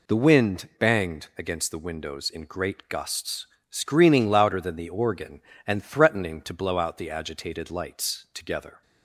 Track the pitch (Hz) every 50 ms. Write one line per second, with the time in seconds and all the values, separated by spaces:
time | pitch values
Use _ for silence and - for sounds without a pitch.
0 | _ - 104 110 127 156 156 135 117 104 92 87 - - _ _ 110 110 117 107
1 | 95 87 80 76 - _ _ - 82 87 85 80 - - - 80 80 90 82 80
2 | 76 76 71 69 - - - 82 80 - - 92 92 95 95 - _ _ - 76
3 | 69 - - - - - - - - _ _ _ _ _ - - - - 143 160
4 | 175 170 147 131 113 104 104 104 104 104 95 95 85 90 80 82 85 85 87 101
5 | 120 117 98 82 - 73 73 73 _ - - - _ - 104 104 - - - -
6 | 156 156 - 101 90 82 80 80 - - 87 - 95 95 92 90 85 82 - -
7 | 92 80 76 80 80 82 80 - - 87 80 85 80 - 85 87 82 67 _ -
8 | - - - - - _ _ - - - 85 76 - - - - _ _ _ _